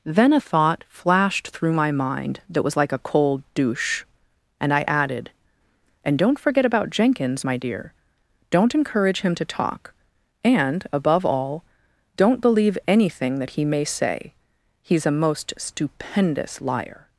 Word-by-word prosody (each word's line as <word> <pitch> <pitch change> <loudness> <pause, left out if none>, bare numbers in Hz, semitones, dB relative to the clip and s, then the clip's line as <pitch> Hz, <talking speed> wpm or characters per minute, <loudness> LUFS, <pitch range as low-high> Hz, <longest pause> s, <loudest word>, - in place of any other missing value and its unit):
Then 220 - +5
a 290 - +4
thought 160 -6 +1
flashed 185 +1 +1
through 165 -1 -2
my 155 -2 +2
mind 130 - -3
that - - -1
was 140 +2 -2
like 145 -1 +2
a 135 - -1
cold 140 -2 0
douche, 130 -6 -1 0.6
and 145 0 0
I 145 - +4
added: 140 -4 -1 0.7
"And 145 0 +1
don't 275 - +3
forget 280 -3 +2
about 230 -4 +1
Jenkins, 140 - +1
my 130 -2 -1
dear. 125 -1 -8 0.6
Don't 205 - +4
encourage 205 -12 +1
him 180 -3 0
to - - -4
talk. - - -6 0.5
And, 190 - +2
above 155 +5 +2
all, 135 +5 -2 0.5
don't 245 +7 +4
believe 215 -4 +3
anything 160 - +2
that 130 +4 -6
he 150 - 0
may 150 0 0
say. - - -3 0.5
He's 165 -3 0
a 155 - +3
most 155 0 -1
stupendous 160 +3 -3
liar." - - -6
155 Hz, 150 wpm, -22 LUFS, 140-205 Hz, 0.7 s, Then